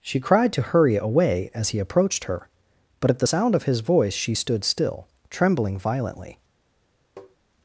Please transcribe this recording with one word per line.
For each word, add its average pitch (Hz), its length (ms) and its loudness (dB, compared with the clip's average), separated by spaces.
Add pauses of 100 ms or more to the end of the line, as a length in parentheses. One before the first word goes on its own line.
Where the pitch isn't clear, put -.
She - 180 -4
cried 214 340 4
to - 80 -2
hurry 135 360 4
away 117 560 0
as 107 160 -4
he 107 100 -4
approached 180 460 0
her, - 240 -6 (500)
but - 120 2
at 131 80 -2
the 127 80 2
sound 190 320 2
of 147 80 0
his 123 180 0
voice 113 320 2
she - 220 -4
stood 110 320 -4
still, - 420 -4 (220)
trembling 120 500 0
violently. 110 600 -6 (1300)